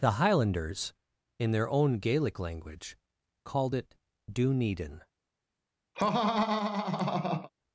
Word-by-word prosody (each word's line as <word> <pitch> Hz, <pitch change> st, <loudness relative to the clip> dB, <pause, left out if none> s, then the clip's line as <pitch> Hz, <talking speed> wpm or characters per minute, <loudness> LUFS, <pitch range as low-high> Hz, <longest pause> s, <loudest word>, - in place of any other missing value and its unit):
The -, -, +4 dB
Highlanders, 105 Hz, -, +2 dB, 0.4 s
in 115 Hz, -2 st, 0 dB
their 110 Hz, +1 st, +1 dB
own 140 Hz, -4 st, +3 dB
Gaelic 125 Hz, +7 st, +1 dB
language, 80 Hz, -3 st, -9 dB, 0.5 s
called 135 Hz, -1 st, 0 dB
it 125 Hz, -, -5 dB, 0.4 s
Dunedin. 105 Hz, -, 0 dB
115 Hz, 75 wpm, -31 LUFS, 90-135 Hz, 0.5 s, The